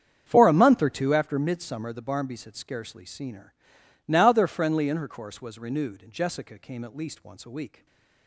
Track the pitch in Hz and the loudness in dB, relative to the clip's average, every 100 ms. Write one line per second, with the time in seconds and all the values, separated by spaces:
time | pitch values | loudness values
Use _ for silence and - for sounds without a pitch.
0 | _ _ _ - 214 156 254 247 143 - | _ _ _ 6 8 8 6 6 2 0
1 | 135 151 151 139 151 175 - 117 117 117 | 0 0 0 -2 -2 -4 -6 -10 -8 -10
2 | 113 139 131 120 113 - - 123 110 - | -6 -4 -4 -10 -14 -18 -10 -10 -10 -18
3 | 92 - 135 101 - _ _ _ _ _ | -20 -12 -12 -12 -20 _ _ _ _ _
4 | - 156 214 233 180 - 160 156 147 160 | 0 6 6 6 2 0 0 0 -2 -4
5 | 143 - 104 - 120 110 117 147 139 95 | -6 -12 -14 -12 -14 -12 -6 -4 -6 -8
6 | 98 107 170 - - 107 - 123 120 135 | -16 -6 -6 -6 -14 -18 -14 -12 -10 -12
7 | 160 - 101 92 120 135 143 _ _ _ | -14 -14 -20 -20 -14 -12 -12 _ _ _
8 | _ _ | _ _